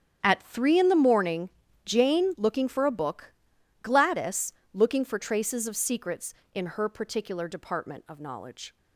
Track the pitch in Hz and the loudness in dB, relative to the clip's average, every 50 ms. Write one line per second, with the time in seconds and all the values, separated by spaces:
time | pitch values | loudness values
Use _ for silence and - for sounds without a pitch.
0 | _ _ _ _ - 202 190 - - - - 233 247 285 320 359 370 370 381 320 | _ _ _ _ 2 2 2 2 0 -12 -6 0 2 4 6 6 6 6 6 6
1 | 277 254 233 208 190 170 165 165 175 185 _ _ _ _ _ _ _ - 208 233 | 6 6 6 4 2 0 -2 -4 -6 -8 _ _ _ _ _ _ _ 0 2 2
2 | 247 269 302 339 370 381 349 - 208 220 - 269 262 254 - 262 269 285 247 180 | 4 4 2 2 2 0 0 0 -2 0 0 0 -4 -2 -2 -2 -2 -2 -2 -2
3 | 156 147 - - - - _ _ _ _ _ _ _ _ _ _ - 214 247 277 | -4 -6 -6 -10 -18 -20 _ _ _ _ _ _ _ _ _ _ -6 2 4 4
4 | 285 359 349 185 120 170 190 - - - _ _ _ _ - 185 220 233 - 269 | 4 4 0 -2 -4 -4 -4 -6 -8 -8 _ _ _ _ 2 2 2 2 4 -2
5 | 262 - 226 202 - - 233 208 220 - - 240 220 226 208 - - - 240 - | -2 -2 -6 -8 -4 -4 -4 -2 -2 -4 -4 -6 -6 -6 -6 -6 -4 -4 -4 -4
6 | - 175 165 - - - - _ _ _ _ 196 185 175 - - 214 214 214 - | -4 -8 -8 -8 -10 -16 -16 _ _ _ _ -8 -8 -6 -4 -4 -4 -4 _ -8
7 | 220 - - 226 208 - 190 170 170 170 175 165 - - 180 160 - - 147 - | -10 -6 -6 -6 -6 -6 -8 -6 -6 -8 -8 -12 -8 -6 -6 -6 -6 -10 -14 -16
8 | _ - 160 147 147 143 127 107 90 127 120 - - - _ _ _ _ _ | _ -18 -18 -14 -12 -12 -12 -12 -14 -16 -16 -16 -18 -18 _ _ _ _ _